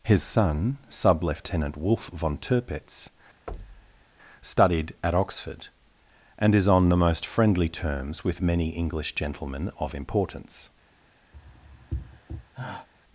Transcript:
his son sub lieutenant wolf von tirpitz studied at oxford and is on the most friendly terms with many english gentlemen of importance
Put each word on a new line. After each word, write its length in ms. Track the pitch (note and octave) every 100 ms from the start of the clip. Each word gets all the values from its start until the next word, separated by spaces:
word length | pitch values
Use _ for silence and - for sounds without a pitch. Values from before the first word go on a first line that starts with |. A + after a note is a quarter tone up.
his 200 | - G2
son 560 | - - F#2+ D2+ G#2 C#3 -
sub 340 | - G2+ E2+
lieutenant 540 | E2 D2+ - F2 D2 C#2
wolf 300 | F2 A2+ -
von 320 | D#2+ D#2+ D2
tirpitz 720 | - B2 B2 D#2 - - - _ - _ - - - - _ _ _ _ - -
studied 540 | - - F#2+ E2 D#2+ -
at 100 | F2
oxford 540 | F2 G2 - - - - _ _ _ _ _ _ -
and 160 | G#2+
is 120 | G#2 F#2+
on 220 | F#2 F2+
the 80 | F2
most 300 | E2+ E2 -
friendly 420 | - A2 F2+ E2
terms 560 | - D#2+ C#2+ C#2 D#2
with 160 | - E2+
many 300 | F2+ E2+ D#2+
english 420 | E2 E2 D#2 D2+
gentlemen 580 | - D2+ C#2+ C#2 C#2 F#2 -
of 140 | D2+
importance 760 | C#2+ C#2 G#2+ F2+ - - - - _ _ _ _ _ _ - - - - - - - - - _ - - - C3 - - _ _